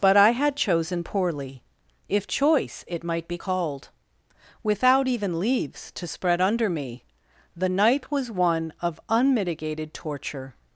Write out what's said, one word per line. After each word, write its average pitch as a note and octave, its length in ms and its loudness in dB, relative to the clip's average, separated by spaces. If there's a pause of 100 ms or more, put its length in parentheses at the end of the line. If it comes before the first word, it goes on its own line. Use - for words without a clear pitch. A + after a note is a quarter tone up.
But G3 160 4
I G3+ 140 6
had C#4+ 240 0
chosen E3+ 480 0
poorly, C#3+ 580 -4 (480)
if G3+ 160 0
choice C4+ 640 0
it F3 160 -6
might E3 240 -4
be F3 100 -4
called. F3 540 -4 (760)
Without B3+ 460 2
even G3 320 0
leaves G3+ 500 -2
to - 160 -8
spread F3 340 0
under G#3+ 280 2
me, C3+ 340 -4 (540)
the F#3 120 0
night G#3+ 400 2
was C4 220 -2
one E3 520 0
of E3+ 260 -4
unmitigated F3 840 0
torture. C#3 600 -8 (200)